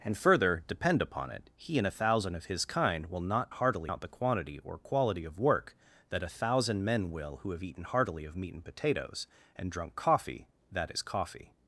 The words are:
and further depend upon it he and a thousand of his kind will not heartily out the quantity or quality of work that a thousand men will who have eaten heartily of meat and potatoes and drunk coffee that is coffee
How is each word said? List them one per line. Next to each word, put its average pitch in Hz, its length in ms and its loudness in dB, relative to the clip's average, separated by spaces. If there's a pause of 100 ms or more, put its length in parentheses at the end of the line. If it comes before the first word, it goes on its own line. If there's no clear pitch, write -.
and 107 140 -2
further 98 500 6
depend 165 340 2
upon 67 300 -4
it - 240 -12
he - 220 -2
and 107 80 4
a 95 60 0
thousand 110 440 2
of 80 100 -8
his 90 200 -2
kind 90 400 0
will 87 160 -4
not 101 320 0
heartily 98 420 0
out 82 160 -4
the 87 60 -8
quantity 87 520 0
or 85 180 -8
quality 110 460 0
of 80 160 -10
work 120 360 2 (340)
that 87 120 -2
a 87 60 -4
thousand 113 560 0
men 104 260 0
will 73 280 -6
who 95 140 -6
have 85 120 -4
eaten 87 220 -8
heartily 87 420 0
of 78 100 -10
meat 92 200 -6
and 87 100 -12
potatoes - 640 -4 (280)
and 95 160 -4
drunk 85 240 -8
coffee - 520 2 (240)
that 85 200 -2
is - 120 -4
coffee - 500 -4 (140)